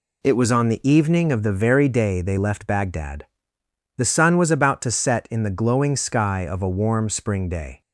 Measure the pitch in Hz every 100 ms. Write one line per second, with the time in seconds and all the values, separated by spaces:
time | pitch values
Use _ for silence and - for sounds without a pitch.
0 | _ _ - 117 120 120 117 110 135 156
1 | 151 170 165 120 107 95 117 135 143 117
2 | 107 92 90 98 101 101 - 101 98 82
3 | 73 71 - _ _ _ _ _ _ -
4 | 123 - 160 175 165 156 139 - 127 -
5 | - 117 - 113 104 92 113 127 143 135
6 | - 120 104 95 85 90 95 92 107 110
7 | 110 - - 98 92 87 69 65 _